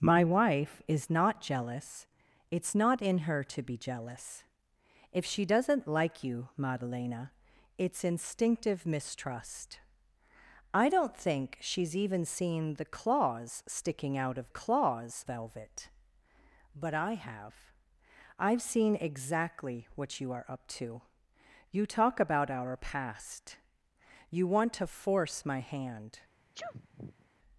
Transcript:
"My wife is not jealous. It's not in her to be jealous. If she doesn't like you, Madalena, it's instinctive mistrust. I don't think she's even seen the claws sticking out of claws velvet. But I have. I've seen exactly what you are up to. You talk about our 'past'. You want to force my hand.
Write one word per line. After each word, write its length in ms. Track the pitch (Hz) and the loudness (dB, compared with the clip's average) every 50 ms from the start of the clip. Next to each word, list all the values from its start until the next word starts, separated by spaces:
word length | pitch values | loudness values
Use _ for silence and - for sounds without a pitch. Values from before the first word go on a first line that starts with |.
| 156 | 8
"My 200 | 165 170 170 175 | 8 8 8 8
wife 580 | 160 175 196 233 214 147 139 151 - - - - | 6 6 4 4 4 4 2 0 -4 -8 -12 -2
is 240 | - 156 147 - - | 0 0 0 0 0
not 300 | 165 160 180 214 214 - | 2 4 4 4 2 0
jealous. 640 | - - 139 127 120 117 123 143 - - - - - _ _ _ _ _ _ _ _ _ | -4 -2 -2 -2 -2 -4 -6 -8 -8 -12 -16 -18 -18 _ _ _ _ _ _ _ _ _
It's 240 | 170 175 - - - | -4 -4 -2 0 2
not 300 | 208 214 240 262 247 208 | 4 4 4 4 4 2
in 160 | 190 185 180 | 2 2 2
her 240 | 151 165 156 143 135 | 2 2 0 0 0
to 180 | - - - | -2 -6 -6
be 160 | 123 - 123 | -6 -6 -6
jealous. 640 | 113 - 131 127 120 113 120 123 - - - - - - _ _ _ _ _ _ _ _ _ _ _ - _ | -6 -4 -6 -6 -6 -6 -10 -10 -12 -12 -14 -14 -16 -18 _ _ _ _ _ _ _ _ _ _ _ -20 _
If 140 | - 180 - | -4 -4 -2
she 200 | - - - 202 | -2 -2 -2 2
doesn't 420 | 170 208 233 262 - 294 269 - | 4 4 4 6 4 2 2 2
like 360 | 151 151 156 160 165 - - - | 0 2 2 2 2 0 -4 -4
you, 260 | 131 120 120 123 - _ | -4 -4 -4 -6 -8 _
Madalena, 760 | - 139 131 127 120 123 123 123 123 123 123 120 113 - 151 _ _ _ _ _ - _ _ _ | -4 -2 -2 -2 -2 -4 -4 -4 -4 -4 -4 -4 -6 -8 -10 _ _ _ _ _ -20 _ _ _
it's 260 | - 185 180 - - - | -2 -2 -2 -2 -2 0
instinctive 840 | 175 175 165 - - - - 226 233 233 - - 220 202 170 - | 0 0 0 -4 -8 -2 2 4 2 4 2 2 0 0 0 0
mistrust. 920 | 170 151 147 - - - - - 139 123 113 - - - - - - - - - _ _ _ _ _ _ _ _ _ _ - - - - - - _ - | 0 0 0 -2 -6 -12 -8 -6 -6 -6 -6 -8 -12 -14 -14 -14 -14 -18 -20 -20 _ _ _ _ _ _ _ _ _ _ -20 -20 -20 -20 -20 -12 _ 2
I 160 | 190 233 294 | 4 4 6
don't 260 | 370 370 311 240 - | 6 4 2 2 -4
think 420 | - - 180 151 135 135 127 - - | -2 0 0 0 0 -2 -4 -8 -10
she's 340 | - - - 190 175 160 156 | -6 -4 0 0 0 0 0
even 300 | 190 208 196 190 180 165 | 0 0 2 2 0 0
seen 500 | - - - 185 175 165 160 160 156 147 | -2 -2 -2 0 0 0 0 0 -2 -4
the 100 | - 156 | -4 -8
claws 800 | - - - - 220 254 294 214 135 117 113 120 117 - - _ | -10 -10 -4 0 2 4 4 4 2 2 -2 -8 -10 -12 -14 _
sticking 500 | - - - - 175 151 - - 139 139 | -10 -10 -4 -2 -2 -2 -2 -2 -2 0
out 220 | 135 131 131 127 131 | 0 0 -2 -2 -4
of 120 | 123 | -8
claws 800 | - _ - - - 233 285 269 151 123 113 117 117 - - - | -10 _ -10 0 2 2 4 4 2 2 0 -6 -10 -10 -10 -8
velvet. 680 | - 123 117 113 110 - 113 107 - _ - - - _ - _ _ _ _ _ _ _ _ - _ _ _ _ _ - | -8 -8 -6 -8 -10 -10 -14 -16 -14 _ -16 -16 -16 _ -20 _ _ _ _ _ _ _ _ -20 _ _ _ _ _ -10
But 180 | 143 151 165 147 | -6 -4 -2 0
I 220 | 156 165 202 233 | 0 0 0 -2
have. 400 | 185 - - 113 107 104 107 - - - - _ _ _ _ _ _ _ _ - - - - - - | -6 -8 -10 -10 -10 -12 -14 -16 -20 -20 -20 _ _ _ _ _ _ _ _ -20 -20 -20 -20 -6 0
I've 220 | 185 202 240 240 | 2 2 2 2
seen 340 | - - - 233 220 214 208 | 0 0 2 4 6 6 4
exactly 920 | 196 170 156 143 135 131 135 165 160 170 170 - - - 135 120 117 113 _ - | 2 0 -4 -4 -6 -4 0 0 0 0 0 -4 -6 -6 -6 -6 -6 -8 _ -8
what 260 | - 143 - - - | -8 -6 -6 -6 -6
you 100 | 135 127 | -4 -4
are 140 | 123 120 - | -4 -6 -6
up 200 | - 127 - _ - | -10 -12 -12 _ -14
to. 320 | - - 131 117 113 117 - _ _ _ _ _ _ _ _ - - - - _ | -8 -8 -6 -8 -8 -12 -16 _ _ _ _ _ _ _ _ -20 -20 -20 -18 _
You 160 | - 196 214 | 0 0 0
talk 320 | - - 226 220 262 254 - | 2 4 4 4 4 6 2
about 320 | 202 156 156 143 143 143 | 2 4 4 2 2 2
our 260 | 135 127 123 127 127 | 0 -4 -4 -4 -6
'past'. 800 | - - - - 143 131 120 107 - - - - - _ - - - _ _ _ _ _ _ _ _ _ - - - - _ | -6 -6 -4 -4 -4 -4 -4 -6 -10 -12 -14 -14 -14 _ -18 -20 -20 _ _ _ _ _ _ _ _ _ -20 -20 -20 -14 _
You 180 | 160 170 185 | 0 0 2
want 280 | 175 196 214 226 233 - | 4 4 4 4 2 0
to 100 | - 190 | -2 -4
force 580 | - - - - 202 196 196 165 - - - - | -4 -4 -4 0 2 4 4 2 2 -2 -6 -4
my 180 | 147 135 131 | -4 -4 -4
hand. 580 | 123 - 151 139 131 127 117 107 107 107 - - - _ _ _ _ _ _ - 640 698 - - - _ _ - - - _ _ _ _ _ _ _ - - | -4 -6 -6 -6 -6 -6 -8 -10 -12 -14 -16 -18 -20 _ _ _ _ _ _ -12 -12 -12 -12 -14 -18 _ _ -16 -16 -16 _ _ _ _ _ _ _ -20 -20